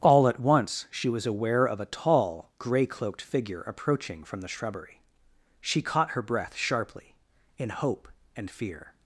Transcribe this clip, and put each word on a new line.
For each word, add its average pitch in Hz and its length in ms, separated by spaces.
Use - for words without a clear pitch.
All 143 260
at 117 120
once 127 500
she - 180
was 117 200
aware 113 400
of 110 120
a 101 60
tall, 101 720
gray 127 300
cloaked - 340
figure 104 400
approaching 107 640
from 95 180
the 90 60
shrubbery. 98 520
She - 220
caught 156 280
her 120 120
breath 107 320
sharply, - 600
in 123 120
hope 110 400
and 101 140
fear. 92 440